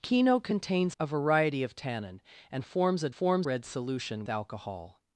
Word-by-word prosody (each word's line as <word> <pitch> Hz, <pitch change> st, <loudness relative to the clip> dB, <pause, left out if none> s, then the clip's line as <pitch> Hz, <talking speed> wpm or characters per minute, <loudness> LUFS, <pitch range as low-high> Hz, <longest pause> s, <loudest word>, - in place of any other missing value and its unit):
Kino 250 Hz, 0 st, +5 dB
contains 190 Hz, -5 st, 0 dB
a 155 Hz, -, +1 dB
variety 150 Hz, -1 st, +3 dB
of 125 Hz, -, -6 dB
tannin, 105 Hz, -8 st, -7 dB, 0.3 s
and 130 Hz, 0 st, -5 dB
forms 185 Hz, -1 st, +1 dB
a 150 Hz, -, -1 dB
forms 185 Hz, +5 st, +1 dB
red 130 Hz, -3 st, -1 dB
solution 125 Hz, -5 st, -5 dB
alcohol. 105 Hz, -5 st, -8 dB
140 Hz, 150 wpm, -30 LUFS, 115-180 Hz, 0.3 s, Kino